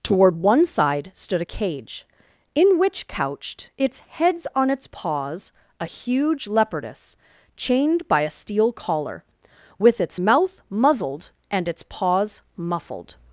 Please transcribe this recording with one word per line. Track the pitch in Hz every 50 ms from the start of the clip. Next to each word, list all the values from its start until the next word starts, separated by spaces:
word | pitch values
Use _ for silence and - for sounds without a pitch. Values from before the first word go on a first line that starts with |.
| -
Toward | - 202 185 190 185 165 165
one | 170 202 226 285 349
side | 330 - - 151 143 143 147 147 190 _
stood | - - - 196 165
a | 170
cage, | - - - 214 185 151 135 113 - - - - _ _ _ _ _ _ _ _ _ _
in | 294 359 403 381 320
which | 370 403 - - -
couched, | - - - 143 135 143 - - - - - - - _
its | - 269 254 - - -
heads | _ - - 320 359 339 339 - - _
on | 269 262 262
its | 269 262 -
paws, | - - - - 175 151 143 135 139 156 202 - - _ _ _ _ _ _
a | 170
huge | 165 - - - 240 247 262 294 311 320 277 -
leopardess, | 202 208 220 214 214 - 151 127 110 - - - - - _ _ _ _ _ _ _ _
chained | - - - 247 262 285 302 330 339 -
by | _ 185 147
a | 151 151
steel | - - - - 208 208 220 240 233
collar, | - - - 165 156 147 123 87 85 _ _ _ _ _ _ _ _ _ _ _ _
with | 196 233 220 -
its | 180 - - 185
mouth | 180 208 233 302 370 370 - _ _ _
muzzled | 185 208 247 294 311 220 180 135 139 156 - - _ _ _ _
and | - 190 175 170
its | 160 -
paws | - _ - - 190 180 180 190 208 214 - - _ _ _
muffled. | - 170 170 175 170 - - 120 90 87 - - _ - -